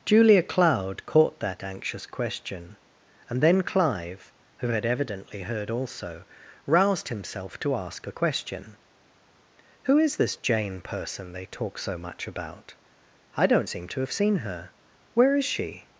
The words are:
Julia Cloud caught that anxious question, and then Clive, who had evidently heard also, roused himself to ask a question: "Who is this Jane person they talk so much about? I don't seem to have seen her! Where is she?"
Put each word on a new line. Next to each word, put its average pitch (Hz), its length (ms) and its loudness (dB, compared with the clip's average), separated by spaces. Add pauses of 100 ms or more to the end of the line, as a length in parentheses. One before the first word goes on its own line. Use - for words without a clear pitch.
Julia 214 380 8
Cloud 107 640 2
caught - 360 4
that 95 220 -4
anxious 98 440 -8
question, 98 720 -8 (520)
and 123 120 -2
then 180 200 6
Clive, 101 680 -2 (260)
who 120 120 -4
had 110 160 0
evidently 113 580 -4
heard 104 260 -6
also, 104 540 -6 (420)
roused 185 440 2
himself 98 500 -8
to 143 160 -2
ask 92 320 -8
a 101 40 -8
question: 107 680 -6 (1040)
"Who 277 140 4
is 311 180 2
this 117 220 0
Jane 104 460 -2
person 92 500 -8
they 92 140 -10
talk - 320 -8
so 92 200 -4
much 87 300 -10
about? 85 480 -10 (600)
I 165 120 4
don't 160 220 2
seem 90 220 -8
to 131 120 -4
have 135 100 -4
seen 208 260 2
her! 92 340 -6 (420)
Where 269 240 4
is 269 80 0
she?" - 400 -6 (140)